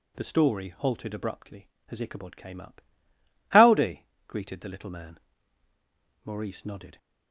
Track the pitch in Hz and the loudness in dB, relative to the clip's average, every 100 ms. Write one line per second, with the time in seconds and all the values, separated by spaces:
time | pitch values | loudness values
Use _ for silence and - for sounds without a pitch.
0 | _ - 113 160 147 101 95 - 139 117 | _ -10 -2 2 2 0 -8 -4 -4 -4
1 | 110 104 117 - - 98 - _ _ 110 | -8 -6 -6 -8 -16 -20 -20 _ _ -10
2 | 117 101 92 - 95 92 87 - _ _ | -8 -10 -14 -14 -14 -14 -16 -20 _ _
3 | _ _ _ _ _ 202 233 185 104 76 | _ _ _ _ _ 8 10 8 2 -2
4 | _ _ - 110 98 92 101 92 104 87 | _ _ -8 -8 -6 -10 -10 -10 -10 -12
5 | 82 82 _ _ _ _ _ _ _ _ | -14 -18 _ _ _ _ _ _ _ _
6 | _ _ 110 104 107 - 107 101 87 - | _ _ -10 -6 -8 -8 -10 -10 -14 -20
7 | _ _ _ | _ _ _